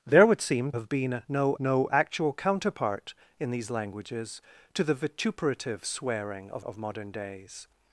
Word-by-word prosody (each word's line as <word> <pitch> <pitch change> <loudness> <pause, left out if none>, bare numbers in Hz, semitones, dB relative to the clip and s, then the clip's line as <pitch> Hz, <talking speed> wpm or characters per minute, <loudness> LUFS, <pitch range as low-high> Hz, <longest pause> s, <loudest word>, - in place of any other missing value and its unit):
There 200 - +11
would 215 -2 +5
seem 135 -1 0
have 115 -2 -6
been 130 -4 -1
no 140 0 +2
no 130 -1 +3
actual 150 +1 +3
counterpart 195 - -1 0.3
in - - -3
these 120 -2 -4
languages 110 0 -6 0.3
to - - +2
the 155 -1 +2
vituperative 145 - -2
swearing 105 -5 -4
of - - -9
of - - -10
modern 105 -1 -8
days. 100 -3 -10
125 Hz, 150 wpm, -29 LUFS, 105-140 Hz, 0.3 s, There